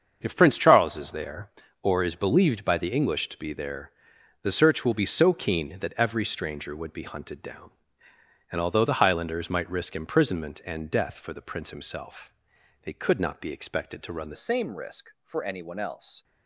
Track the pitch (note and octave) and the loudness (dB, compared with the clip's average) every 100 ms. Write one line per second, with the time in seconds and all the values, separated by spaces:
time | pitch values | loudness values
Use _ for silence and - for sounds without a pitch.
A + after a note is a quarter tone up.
0 | _ _ A2+ - E3+ - D#3+ A#2+ E2 D#2 | _ _ -8 6 6 8 8 8 6 -4
1 | D2 D#2+ D2 D#2+ G#2 _ _ _ G2+ F2+ | -6 -6 -8 -10 -14 _ _ _ 0 2
2 | F2 E2+ G2 C#3+ F3+ A2 - F2 F2 B2+ | 0 0 2 4 4 2 0 0 0 0
3 | B2 D2 - - D#2 C#2+ C#2+ C#2 C2+ _ | 0 -2 -4 -8 -8 -6 -8 -8 -12 _
4 | _ _ _ _ G2+ - D#3 D3 B2+ G#2+ | _ _ _ _ -2 6 4 6 0 2
5 | G2+ - F3+ F3 - F2 D2 F2+ F2 - | 2 6 4 4 0 0 -2 -8 -8 -2
6 | A#2 A2+ A#2 - E2 D2 D2+ D2+ E2 E2 | 0 0 -2 -2 -4 -6 -8 -8 -8 -10
7 | - D2+ C#2 D2 - - - _ _ _ | -10 -10 -10 -12 -14 -16 -20 _ _ _
8 | _ _ _ _ _ F2 F2 G#2+ A2+ C3+ | _ _ _ _ _ -2 2 2 2 4
9 | F#2+ E2+ E2 E2 E2 F2+ E2+ F2+ - D#2+ | 4 4 -2 -4 -2 -2 -2 -4 -4 -6
10 | D#2+ D#3 D3+ F2 D2+ D#2 - D#2+ D#2 A#2 | 0 2 2 0 -4 -10 -10 -8 -2 -2
11 | D2+ - - D#2 - E2+ D#2 D2 - D#2 | -2 -8 -14 -14 -10 -8 -8 -6 -6 -8
12 | C2+ - - _ _ _ _ _ - - | -12 -18 -20 _ _ _ _ _ -12 -4
13 | - A#2 E2 - D#2+ C#2 - D#2+ - E2+ | 0 2 0 -4 -10 -6 -4 -4 -4 -12
14 | - E2 D#2 D2 - B3 F#3 F2 C2 - | -10 -8 -8 -6 -4 -4 -4 -8 -8 -10
15 | - _ _ D#3+ G2 F#2+ E2 F#2 G2 - | -12 _ _ -6 -6 -8 -8 -6 -6 -6
16 | - - _ _ | -10 -10 _ _